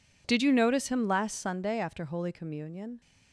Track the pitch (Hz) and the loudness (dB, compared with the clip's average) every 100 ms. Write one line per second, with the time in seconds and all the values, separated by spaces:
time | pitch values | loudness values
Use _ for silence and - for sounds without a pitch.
0 | _ _ - 240 277 254 233 269 - 254 | _ _ 0 4 6 6 6 4 0 -2
1 | 208 190 214 - 196 185 196 226 170 - | 0 0 -2 -6 -6 -4 -4 -2 -4 -6
2 | 160 175 175 - 165 151 156 170 220 240 | -6 -4 -4 -6 -10 -8 -10 -10 -12 -14
3 | _ _ _ | _ _ _